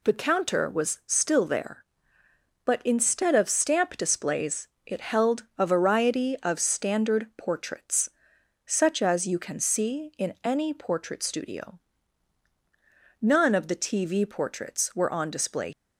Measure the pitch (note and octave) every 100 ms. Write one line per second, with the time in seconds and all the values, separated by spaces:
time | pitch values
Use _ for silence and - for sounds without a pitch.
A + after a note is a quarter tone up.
0 | - A3 C#4+ F4 F4 E3+ D#3+ E3 D#3 -
1 | - - - D4+ D#3+ C3+ - - _ _
2 | _ _ _ _ _ _ - B3 B3 A#3
3 | - - F4+ C4 G3 - - D#4+ F4+ -
4 | E3+ - C#3+ D3 D3+ - - _ - F3+
5 | - A3 A3+ A#3 - - F3+ F3+ F#3 G#3+
6 | A#3+ B3 B3+ C4+ F3 E3 - - G3+ G#3+
7 | A3 A3 A3 - - E3 - - - -
8 | - _ _ _ _ _ - - D#4+ D#4
9 | F#3+ F3 F3+ F3 - F3 - - G#3+ C#4
10 | D#4 - F#3 - A#3 C4+ D#4 D4 - E3
11 | - - - D#3 - F2+ - F3+ _ _
12 | _ _ _ _ _ _ _ _ _ _
13 | _ _ A3 D4+ D#4 G3 D#3+ F3 - G3+
14 | F3 G3 G3+ - C#3+ - - - - -
15 | F3+ E3+ D#3 C#3 - C#3 E2+ - _